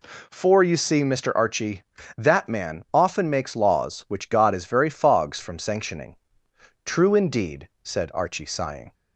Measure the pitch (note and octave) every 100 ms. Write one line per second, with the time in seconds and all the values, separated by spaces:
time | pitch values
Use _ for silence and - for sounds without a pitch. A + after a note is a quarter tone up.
0 | - - - - F#3 G3 F#3 E3 - D3+
1 | C#3 B2+ C3 - A2+ - G#2+ F#2+ _ -
2 | - - A#2 F#3 - A2 E2+ D#2+ - D3
3 | F#3 - E3 C#3 B2+ A#2 G2+ D#2+ C2 -
4 | - G2 - A2 G#2+ F#2 F2 A#2+ D#3 -
5 | D3+ G#2 D2+ - - E2+ - G#2+ - D#2+
6 | A#1+ - _ _ _ _ _ _ - -
7 | F#3 G#3 F#3 B2+ F2 C#2 - _ - G2+
8 | E2 F2 F2 - D#2 - D#2+ C#2+ A#1+ _
9 | _